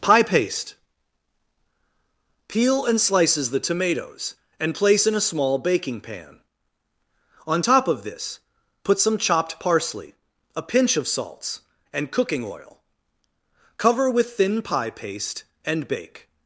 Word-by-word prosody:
Pie -, -, +7 dB
paste. -, -, 0 dB, 1.7 s
Peel 260 Hz, +5 st, +1 dB
and 230 Hz, -2 st, +2 dB
slices 165 Hz, -, +4 dB
the 135 Hz, -, 0 dB
tomatoes 175 Hz, 0 st, -3 dB, 0.2 s
and 160 Hz, 0 st, -1 dB
place 205 Hz, +3 st, +4 dB
in 220 Hz, -, +3 dB
a 210 Hz, -, 0 dB
small 140 Hz, -9 st, +1 dB
baking 140 Hz, -7 st, -1 dB
pan. 95 Hz, -8 st, -14 dB, 1.1 s
On 165 Hz, +2 st, +1 dB
top 260 Hz, +6 st, +4 dB
of -, -, -1 dB
this -, -, -8 dB, 0.4 s
put 200 Hz, -1 st, +2 dB
some 220 Hz, +2 st, +4 dB
chopped 165 Hz, -6 st, 0 dB
parsley, 165 Hz, -2 st, -1 dB, 0.4 s
a -, -, -4 dB
pinch 250 Hz, 0 st, +2 dB
of -, -, -3 dB
salts, -, -, -4 dB, 0.3 s
and -, -, -3 dB
cooking 155 Hz, -, -1 dB
oil. 100 Hz, -, -13 dB, 1.0 s
Cover 245 Hz, +4 st, +3 dB
with 240 Hz, -1 st, 0 dB
thin 205 Hz, +2 st, +1 dB
pie 115 Hz, -, -3 dB
paste 100 Hz, +1 st, -7 dB, 0.2 s
and 155 Hz, -2 st, -3 dB
bake. -, -, -8 dB
185 Hz, 130 wpm, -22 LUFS, 155-225 Hz, 1.7 s, Pie